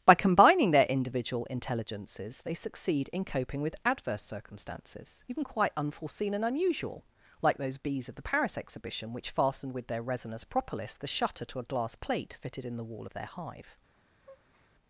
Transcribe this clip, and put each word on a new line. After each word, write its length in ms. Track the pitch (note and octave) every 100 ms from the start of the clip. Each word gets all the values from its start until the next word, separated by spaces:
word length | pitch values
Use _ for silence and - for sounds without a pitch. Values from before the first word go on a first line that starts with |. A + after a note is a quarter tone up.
By 120 | -
combining 560 | F3 G3 F3+ A#3+ F#4 G3
their 160 | C#3+ -
individual 580 | C3+ B2 B2 - A#2+ -
intelligences 920 | B2+ - A#2 A2 G#2 G2 - G#2 -
they 120 | -
succeed 520 | E3 - - - D3 C3+
in 100 | F#3
coping 380 | F#3+ C3+ B2+ C#3+
with 140 | D3+ -
adverse 380 | A#3+ C4 - G#2
circumstances, 1000 | - G#2 - G#2 - F2+ - - - - -
even 160 | B3
quite 300 | C#4 - G#3 -
unforeseen 560 | D3 - D#3 - G#3
and 100 | G3+
unusual, 640 | A3+ C#4 F#4 C#4+ G#2+ - _ _ _ -
like 160 | D#3 -
those 180 | C3+ C3+
bees 320 | D3 C#3 B2
of 60 |
the 80 | B2
Paris 340 | - C#4+ C4+ -
Exhibition 560 | - - - - A2+
which 160 | A#2+ -
fastened 460 | - C#3 - C3+
with 120 | B2+ A#2
their 140 | A#2
resinous 420 | A#2+ B2+ A#2 A2+
propolis 540 | - C4 - A2 G#2 -
the 100 | C#3+
shutter 380 | - A#3 -
to 140 | - C3
a 40 |
glass 300 | A#2 B2+ A2+
plate 420 | - - A3 - -
fitted 240 | C3 -
in 120 | B2 A#2
the 60 |
wall 220 | A2+ A2
of 100 | A2
their 160 | - A2
hive. 480 | - - A2+ - - _ _ _ _ - C5+ _ _ _ _